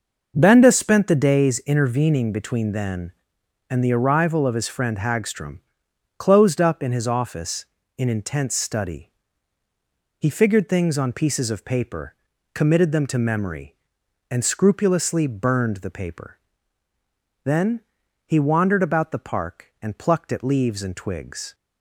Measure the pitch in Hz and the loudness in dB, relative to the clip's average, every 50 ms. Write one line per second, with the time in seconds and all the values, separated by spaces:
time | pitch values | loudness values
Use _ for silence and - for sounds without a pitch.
0 | _ _ _ _ _ _ - 123 151 190 233 247 247 254 - - - - 214 208 | _ _ _ _ _ _ 0 4 6 8 8 10 8 8 6 4 0 2 2 2
1 | 190 - 165 131 139 139 139 139 139 135 117 - - - 147 147 143 127 117 139 | 4 2 2 2 4 4 4 4 4 2 0 -2 -2 -2 0 0 0 0 0 0
2 | 151 160 151 135 120 110 101 107 - - 127 117 110 107 98 107 104 95 92 90 | 2 2 2 0 0 -2 -4 -6 -6 -4 -4 -2 -2 -2 -2 -4 -4 -6 -6 -8
3 | 87 85 _ _ _ _ _ _ _ _ _ _ _ _ 131 123 123 123 120 120 | -10 -12 _ _ _ _ _ _ _ _ _ _ _ _ -2 0 0 0 0 2
4 | 123 135 143 156 170 170 160 160 143 127 113 117 107 - - - 127 117 110 95 | 2 2 2 2 2 0 0 0 0 0 -2 -4 -6 -6 -6 -4 -4 -4 -4 -4
5 | 101 120 117 117 107 - - - 80 73 71 - _ _ _ _ _ _ _ _ | -2 -2 -2 -4 -4 -8 -12 -12 -12 -14 -14 -16 _ _ _ _ _ _ _ _
6 | _ _ _ _ - 190 196 208 214 202 147 - 170 165 - _ 143 127 123 123 | _ _ _ _ 4 6 6 8 6 6 4 2 0 0 0 _ -4 -4 -2 -2
7 | 107 123 120 123 123 - - 85 85 - - - - _ _ _ _ _ _ - | -2 -2 -2 -2 -4 -4 -8 -10 -8 -8 -8 -10 -12 _ _ _ _ _ _ -4
8 | 131 123 113 107 101 - - 147 139 117 - - - - - 110 98 90 80 67 | -2 -2 -2 -2 -4 -4 -4 -4 -4 -2 -4 -6 -6 -4 -4 -4 -4 -4 -8 -12
9 | - _ _ _ _ _ _ _ _ _ _ _ _ _ _ _ _ _ _ _ | -14 _ _ _ _ _ _ _ _ _ _ _ _ _ _ _ _ _ _ _
10 | _ _ _ _ - - - - 220 214 214 220 170 - 185 180 175 170 143 143 | _ _ _ _ -4 -4 2 2 2 4 4 2 2 2 0 0 0 0 0 -2
11 | 135 123 117 - 156 151 - - 127 107 110 95 _ - 131 123 117 _ - 80 | -2 -4 -2 -2 -2 -2 -2 -2 -4 -4 -4 -8 _ -4 -4 -4 -4 _ -8 -12
12 | 69 - _ _ _ _ _ _ _ _ _ - 151 151 160 170 185 156 143 156 | -12 -12 _ _ _ _ _ _ _ _ _ 0 2 2 4 2 2 2 0 -2
13 | 143 - - 123 117 117 113 104 101 90 82 71 69 - _ _ _ _ _ _ | -2 -2 -2 -2 0 0 -2 -2 -4 -6 -6 -10 -12 -16 _ _ _ _ _ _
14 | _ _ _ _ _ _ 123 123 117 - - - 185 196 190 - 208 190 185 165 | _ _ _ _ _ _ -6 -4 -2 -4 -2 2 2 2 2 2 0 0 0 0
15 | - - - 165 156 139 113 95 98 127 127 127 120 113 101 92 - 95 _ - | -2 -2 -2 -2 -2 -2 -4 -2 -2 0 0 2 0 -2 -4 -6 -8 -12 _ -8
16 | 95 85 82 - - - - _ _ _ _ _ _ _ _ _ _ _ _ _ | -10 -10 -10 -12 -20 -20 -20 _ _ _ _ _ _ _ _ _ _ _ _ _
17 | _ _ _ _ _ _ _ _ _ 135 147 160 185 220 233 220 _ _ _ _ | _ _ _ _ _ _ _ _ _ -2 0 0 0 -2 -4 -6 _ _ _ _
18 | _ _ _ _ _ _ 160 156 143 143 156 165 185 190 202 196 185 151 165 160 | _ _ _ _ _ _ 0 0 2 2 2 2 2 2 2 0 0 0 0 -2
19 | 160 _ - 123 _ - - 101 82 85 _ - _ _ _ _ - 107 101 - | -2 _ -6 -10 _ -6 -6 -6 -6 -6 _ -16 _ _ _ _ -10 -10 -10 -4
20 | - - 170 156 _ - 120 - - 131 139 135 127 120 107 98 101 95 87 - | 0 0 0 0 _ -8 -8 -6 -2 -2 0 0 0 -2 -4 -4 -8 -8 -10 -8
21 | - 107 92 78 65 62 - - - - _ _ _ _ _ _ | -8 -8 -8 -8 -10 -14 -14 -14 -16 -16 _ _ _ _ _ _